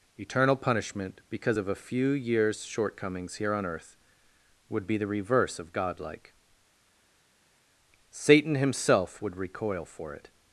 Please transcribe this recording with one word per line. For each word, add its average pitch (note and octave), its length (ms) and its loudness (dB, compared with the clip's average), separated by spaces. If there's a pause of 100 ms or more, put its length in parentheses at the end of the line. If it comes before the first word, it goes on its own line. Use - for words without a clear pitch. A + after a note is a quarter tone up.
(180)
Eternal C3+ 380 2
punishment, G#2 720 -4
because A#2 280 0
of G2 120 -2
a G2 80 -2
few B2+ 340 -2
years' A#2 540 0
shortcomings F#2 720 -4
here G#2 180 -2
on G2+ 120 -2
earth, E2 300 -8 (720)
would G#2 180 -4
be G#2+ 120 0
the G#2 100 -2
reverse G#2 500 2
of E2+ 140 -12
Godlike. F2+ 600 -6 (1800)
Satan D3+ 460 6
himself B2+ 680 2
would G2 140 -6
recoil F#2+ 500 -4
for D#2 280 -12
it. - 160 -18 (240)